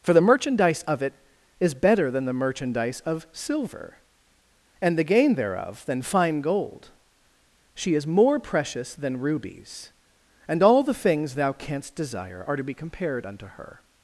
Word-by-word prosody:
For 175 - +3
the 165 - +9
merchandise 235 - +4
of 150 -2 -2
it 135 0 -2 0.5
is 180 -4 +2
better 185 - +4
than 135 +1 -3
the 125 - -3
merchandise 125 -2 -3
of 160 +2 -5
silver, 300 - -6 0.8
and 170 -2 +2
the 165 - +3
gain 235 - +5
thereof 100 - -6
than 135 -4 -3
fine 165 +1 +1
gold. 185 +7 -3 0.9
She 180 - -1
is 150 0 -1
m'ore 225 - +5
precious 125 - -4
than 135 -3 -5
rubies; 150 +3 -6 0.6
and 165 +4 +1
all 240 +7 +8
the 275 -1 0
things 155 - 0
thou 140 -2 0
canst 140 -1 -9
desire 95 - -8
are 145 - -1
to 135 - -5
be 140 0 -7
compared 155 - -6
unto 100 0 -14
her." - - -18
150 Hz, 160 wpm, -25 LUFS, 130-180 Hz, 0.9 s, the